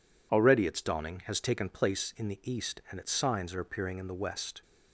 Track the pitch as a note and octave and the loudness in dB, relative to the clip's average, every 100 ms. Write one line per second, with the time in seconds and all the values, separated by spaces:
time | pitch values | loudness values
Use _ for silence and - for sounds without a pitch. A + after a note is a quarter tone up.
0 | _ _ _ G#2+ A#2+ C3 F2 - - D#2+ | _ _ _ 6 8 8 4 -2 -2 -2
1 | D#2 F#2 - G2+ - A#2+ G2 - G#2+ G2 | -4 -8 -6 -4 -2 -2 -2 0 0 0
2 | - - G#2+ G2 - A#2+ - - - F#2 | -6 -6 -6 -6 -6 -6 -6 -10 -12 -12
3 | - - C#3 G#2+ F2 F2+ F2 - F#2 F#2+ | -4 0 0 0 -2 -6 -6 -4 -4 -4
4 | F#2+ F#2 F#2+ E2+ - - _ _ _ | -6 -4 -4 -4 -10 -12 _ _ _